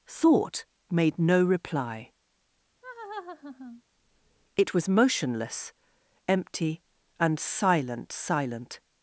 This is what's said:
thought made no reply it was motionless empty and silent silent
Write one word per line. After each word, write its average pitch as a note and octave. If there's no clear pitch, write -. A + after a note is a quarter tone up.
thought -
made E3
no F3+
reply C3
it G3
was F3+
motionless D#3+
empty F3
and D#3+
silent C3+
silent B2